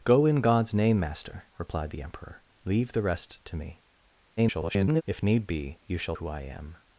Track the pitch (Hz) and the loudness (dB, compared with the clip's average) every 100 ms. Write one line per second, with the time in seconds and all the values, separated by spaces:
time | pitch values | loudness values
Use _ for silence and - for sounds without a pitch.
0 | - 127 151 147 117 117 110 104 110 110 | 6 6 6 4 4 4 2 2 4 4
1 | 78 73 - - - - 85 82 76 73 | 0 -6 -12 -14 -18 -12 -6 -4 -4 -8
2 | 69 - - - _ _ 92 107 120 120 | -10 -12 -16 -20 _ _ 0 0 0 0
3 | 101 85 - - - 80 78 80 _ _ | 0 -2 -6 -12 -10 -8 -8 -14 _ _
4 | _ _ _ - 113 87 80 98 98 156 | _ _ _ 0 0 0 -2 0 2 2
5 | - - 101 113 101 82 71 80 - 87 | 0 -2 2 0 0 -6 -6 -12 -8 -6
6 | - 82 82 76 69 64 73 85 _ | -4 -6 -6 -8 -10 -12 -14 -16 _